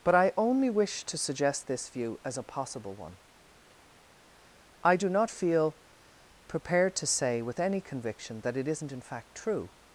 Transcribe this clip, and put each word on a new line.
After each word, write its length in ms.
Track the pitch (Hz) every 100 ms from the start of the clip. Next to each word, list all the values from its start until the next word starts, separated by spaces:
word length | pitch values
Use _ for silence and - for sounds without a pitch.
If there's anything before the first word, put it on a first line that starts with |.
But 120 | 180
I 180 | 180 185 -
only 320 | 226 262 262
wish 340 | 208 202 -
to 120 | - 160
suggest 500 | - 135 143 139 -
this 220 | 127 -
view 300 | 127 117 107
as 120 | 139 131
a 60 |
possible 520 | 120 143 131 127 104
one: 220 | 98 82 92 - - - - - - - - - - - - - - - -
I 120 | 170
do 140 | 185 196
not 220 | 190 226
feel 480 | - 175 165 156 - - - - - - - -
prepared 500 | 165 - 175 185 -
to 100 | 151
say 340 | - 131 120
with 180 | 117 120
any 220 | 180 196
conviction 600 | - 135 113 107 - 110
that 160 | 120 127
it 100 | 135
isn't 240 | 156 147
in 100 | 131
fact 340 | - 123 -
true. 360 | - 226 185 85 - -